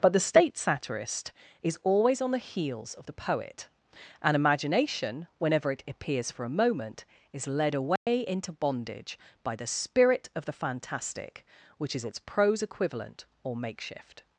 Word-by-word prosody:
But 185 Hz, -, +8 dB
the 195 Hz, -, +6 dB
'state 325 Hz, -, +6 dB
satirist' -, -, -2 dB, 0.3 s
is 165 Hz, 0 st, -1 dB
always 215 Hz, +8 st, +5 dB
on 255 Hz, -1 st, 0 dB
the 255 Hz, -2 st, -1 dB
heels 135 Hz, -, -5 dB
of -, -, -18 dB
the -, -, -12 dB
poet; -, -, -4 dB, 0.5 s
and 150 Hz, -, +5 dB
imagination, 150 Hz, -, +2 dB
whenever 155 Hz, -3 st, +3 dB
it 135 Hz, -, -8 dB
appears 135 Hz, -3 st, -3 dB
for 120 Hz, -, -7 dB
a 130 Hz, +6 st, -5 dB
moment, 220 Hz, -, +1 dB, 0.3 s
is 140 Hz, -1 st, -6 dB
led 145 Hz, +2 st, +1 dB
away 190 Hz, -, +1 dB
into 185 Hz, -1 st, -4 dB
bondage 125 Hz, -8 st, -4 dB, 0.2 s
by 115 Hz, -, -3 dB
the 120 Hz, +1 st, -9 dB
spirit 250 Hz, -, +4 dB
of 160 Hz, -2 st, -6 dB
the 150 Hz, -, -5 dB
fantastic, 125 Hz, -2 st, -6 dB, 0.3 s
which 145 Hz, -2 st, -4 dB
is 125 Hz, -4 st, -5 dB
its 110 Hz, -, -7 dB
prose 205 Hz, +1 st, +3 dB
equivalent 180 Hz, -, -5 dB, 0.2 s
or 125 Hz, -3 st, -5 dB
makeshift. 115 Hz, -3 st, -9 dB
150 Hz, 160 wpm, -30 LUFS, 130-200 Hz, 0.5 s, But